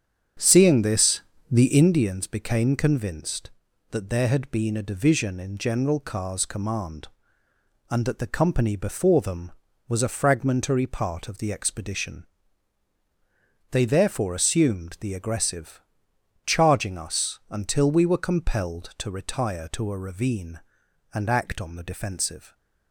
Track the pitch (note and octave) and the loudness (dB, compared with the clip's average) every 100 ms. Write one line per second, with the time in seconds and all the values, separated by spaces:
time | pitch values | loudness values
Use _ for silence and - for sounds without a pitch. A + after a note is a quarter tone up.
0 | _ _ _ - - F3 F#3+ C3 G#2 A2 | _ _ _ -2 6 8 8 6 4 2
1 | - - _ _ _ A#2+ B2+ C#3+ E3+ E3 | 2 0 _ _ _ 4 6 8 6 6
2 | G#2 F#2+ - G#2+ - A#2 A#2+ C#3 D3+ C#3+ | 0 -4 -8 -8 -2 0 2 2 2 0
3 | G#2 D#2 - - - - _ _ _ A2+ | -2 -8 -10 -10 -12 -20 _ _ _ -10
4 | G2 B2 B2 C3+ C3 A2+ A2 G#2+ G#2 F#2+ | -4 0 2 0 -2 -2 -2 -4 -6 0
5 | C#3+ D#3 G#2+ F2+ F#2 G2 A#2+ A#2 C#3 D3+ | 2 2 -2 -6 -8 -6 -2 0 0 -2
6 | - G2 F#2 F#2+ - G2+ G#2 A2+ F2 D#2 | -4 -6 -4 -4 -6 -4 -4 -4 -6 -12
7 | - _ _ _ _ _ _ _ _ A#2+ | -16 _ _ _ _ _ _ _ _ -2
8 | A#2+ - A#2+ - E3 E3+ A2+ G2+ G2+ - | -2 -4 -6 0 2 4 2 0 -6 0
9 | F#3 E3 G2 F2 F2 - _ _ - A#2 | 4 4 2 -8 -10 -16 _ _ -4 -2
10 | B2 - C#3+ B2+ C3+ B2+ A#2+ C3 C3 - | -2 2 2 4 2 0 0 0 -2 -2
11 | G2+ E2 - - G#2+ F#2+ - - G2 F#2+ | -4 -4 -12 -8 -6 -4 -6 -6 -8 -8
12 | - E2+ - _ _ _ _ _ _ _ | -8 -12 -20 _ _ _ _ _ _ _
13 | _ _ _ _ _ _ _ B2+ A#2+ D3 | _ _ _ _ _ _ _ 0 4 4
14 | G3+ - G2 F2 - E3 D3 F#2+ E2 - | 2 0 -4 0 0 4 2 0 -8 -10
15 | G#2+ F#2 G#2+ A2 - F2 D#2+ - _ _ | -8 -6 -4 -2 -4 -6 -14 -20 _ _
16 | _ _ _ _ - - D#3+ C3+ G2+ F2+ | _ _ _ _ -2 4 6 4 0 -8
17 | D#2+ - - - _ G#2 G2 C#3 C#3+ D#3+ | -6 -4 -4 -8 _ -8 -2 2 2 4
18 | F3 F3 - F3 - A2 F2 E2+ - - | 2 0 0 0 2 0 -2 -6 -14 -12
19 | G#2+ F#2 - - A#2 F2 D#2+ - G#2+ G2 | -10 -8 -8 -4 -4 -4 -8 -6 -4 -4
20 | F#2+ F2+ C3 A2 E2+ E2 _ _ _ _ | -8 -2 -2 -2 -6 -14 _ _ _ _
21 | _ A2 G#2 A#2+ - - E2 E2+ E2 - | _ -4 0 0 0 -8 -8 -10 -10 -8
22 | G#2+ F2 - D#2 - _ _ _ _ | -8 -4 -6 -6 -20 _ _ _ _